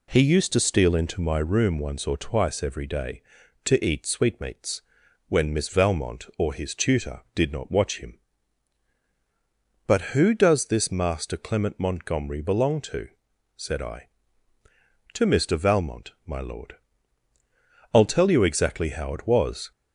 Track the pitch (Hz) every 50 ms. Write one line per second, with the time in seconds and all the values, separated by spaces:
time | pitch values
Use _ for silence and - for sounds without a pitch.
0 | _ _ - 127 139 139 165 190 - - - 120 - - - 110 92 85 85 82
1 | 80 80 - - 85 80 78 78 78 78 95 113 117 98 82 73 73 73 71 71
2 | - 71 69 - - - - 110 95 76 - - 76 69 - 73 71 69 73 71
3 | 65 62 - - _ _ _ _ - _ _ _ _ - 143 - - 95 76 -
4 | - - - - 123 120 - _ - 67 - _ - - - - _ _ _ _
5 | _ _ _ _ _ _ 101 87 78 76 76 78 - - - 92 92 104 98 80
6 | 65 60 60 64 - - _ - 87 76 71 - 73 - - - - - 131 120
7 | - - 62 - _ _ _ - 85 73 71 65 65 - - 98 98 - - -
8 | - 58 - _ _ _ _ _ _ _ _ _ _ _ _ _ _ _ _ _
9 | _ _ _ _ _ _ _ _ _ _ _ _ _ _ _ _ _ - 107 98
10 | - - - 131 165 214 233 - 202 175 160 135 - _ 113 110 - - 98 90
11 | 90 87 82 78 - - 92 - - - 113 107 101 104 - - 95 92 92 85
12 | - - 82 76 73 71 71 76 76 92 98 107 127 143 156 151 - - - 62
13 | 52 - _ _ _ _ _ _ _ _ _ - - - 78 69 67 58 57 60
14 | - _ _ _ _ _ _ _ _ _ _ _ _ _ _ _ _ _ _ _
15 | _ _ _ - 233 208 - 85 - - 90 80 90 98 104 101 90 71 60 58
16 | - - _ _ _ 87 73 65 65 64 58 58 - - - _ _ _ _ _
17 | _ _ _ _ _ _ _ _ _ _ _ _ _ _ _ _ - _ - 117
18 | 107 - - 170 180 202 180 131 98 85 78 - 87 73 - - 85 76 65 78
19 | 73 67 71 - - 110 120 117 80 60 - - - - _ _ _ _